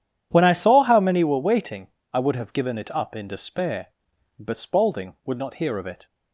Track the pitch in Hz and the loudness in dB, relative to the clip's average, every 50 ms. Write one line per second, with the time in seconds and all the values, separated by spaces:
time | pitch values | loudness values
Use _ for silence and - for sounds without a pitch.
0 | _ _ _ _ _ _ - 170 180 180 175 - - 214 247 277 269 240 240 214 | _ _ _ _ _ _ 4 6 6 6 4 4 4 6 6 6 6 6 4 4
1 | 190 185 180 175 170 151 143 131 139 190 233 226 - - 107 98 95 _ _ _ | 4 2 2 2 2 2 0 0 0 0 0 0 -2 -6 -12 -12 -14 _ _ _
2 | _ _ - 127 127 143 131 123 113 - _ 143 127 127 120 110 104 - - 156 | _ _ -4 0 0 0 -2 -2 -6 -6 _ -4 -4 -2 -4 -6 -8 -6 -6 -6
3 | 113 - - 110 104 98 98 - - - _ - 185 165 113 95 90 _ _ _ | -6 -6 -8 -12 -10 -10 -10 -10 -10 -8 _ -4 -4 -4 -4 -6 -8 _ _ _
4 | _ _ _ _ _ _ _ - 107 107 113 - - _ - 185 220 214 170 104 | _ _ _ _ _ _ _ -14 -8 -8 -8 -8 -6 _ 0 2 2 2 -2 -4
5 | 92 92 - _ _ - 127 123 135 131 - - 123 113 110 98 90 92 87 _ | -10 -10 -14 _ _ -6 -6 -6 -6 -10 -6 -6 -4 -4 -4 -4 -6 -8 -12 _
6 | - _ _ _ _ _ | -20 _ _ _ _ _